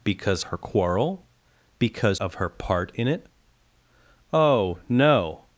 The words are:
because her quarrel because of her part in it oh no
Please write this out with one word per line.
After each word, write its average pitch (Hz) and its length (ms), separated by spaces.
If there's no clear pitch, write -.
because 95 420
her - 120
quarrel 104 680
because 110 420
of 95 140
her 90 140
part 90 460
in 117 140
it 156 180
oh 127 560
no 120 580